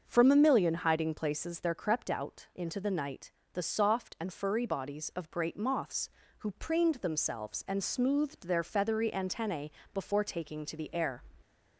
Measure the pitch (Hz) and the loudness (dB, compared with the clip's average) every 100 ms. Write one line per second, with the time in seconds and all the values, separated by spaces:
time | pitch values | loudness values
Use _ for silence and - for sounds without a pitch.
0 | _ 240 254 285 302 247 175 165 165 160 | _ 6 8 10 8 8 4 2 0 2
1 | 160 156 151 147 175 175 175 165 - 240 | 0 0 -2 -2 -6 -4 -4 -2 0 0
2 | - 120 139 - - - 170 190 196 180 | 0 -4 -4 -10 -18 -8 -6 -4 -2 -2
3 | 143 131 - _ _ - - - 208 233 | -4 -8 -14 _ _ -8 -4 0 2 2
4 | - - 190 - 196 220 240 143 135 143 | -4 -8 -8 -4 -2 -2 -2 -4 -4 -8
5 | - - 160 175 165 - 233 247 143 - | -8 -8 -6 -4 -4 -2 -2 -2 -4 -8
6 | - _ _ _ 214 - - 330 339 277 | -8 _ _ _ -8 -8 -2 2 2 2
7 | 170 151 - 117 107 - - 196 - - | -2 -2 -4 -4 -6 -8 -4 -4 -2 0
8 | 254 285 294 - 170 170 165 202 202 220 | 2 2 0 -6 -2 0 0 0 0 0
9 | 226 190 185 - 220 151 151 - - 196 | 0 -2 -4 -4 -4 -4 -6 -12 -8 -8
10 | - 208 208 175 160 151 151 156 160 170 | -2 -2 0 -4 -6 -8 -8 -8 -6 -2
11 | 151 123 - - _ _ _ | -4 -4 -16 -20 _ _ _